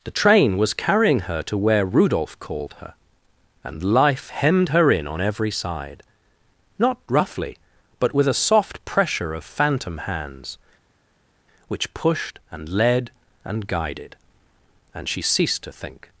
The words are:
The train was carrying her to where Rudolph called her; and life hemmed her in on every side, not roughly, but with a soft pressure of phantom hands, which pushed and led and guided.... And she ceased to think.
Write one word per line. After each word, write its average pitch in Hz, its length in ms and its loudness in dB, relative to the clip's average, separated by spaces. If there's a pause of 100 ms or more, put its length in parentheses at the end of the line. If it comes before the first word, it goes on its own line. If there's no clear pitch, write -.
The - 80 -8
train 175 460 6
was 104 160 2
carrying 175 480 2
her 85 220 -4
to - 140 -4
where 104 280 4
Rudolph 98 540 2
called 76 400 -8
her; - 160 -16 (680)
and 78 200 -8
life 131 480 2
hemmed 180 420 2
her 160 200 4
in 82 160 2
on 78 140 -6
every 107 300 0
side, 73 520 -8 (760)
not 247 200 0 (100)
roughly, 117 500 -2 (400)
but 123 160 0
with 139 140 4
a 127 60 2
soft - 500 0
pressure 123 480 -2
of 80 100 -6
phantom 139 560 -2
hands, 73 600 -8 (1120)
which - 260 -6
pushed - 460 -2 (100)
and 78 180 -10
led 120 420 2 (340)
and 104 220 -6
guided.... 76 500 -6 (800)
And 85 140 -10
she 82 140 -6
ceased - 420 -2
to - 80 -12
think. - 480 -16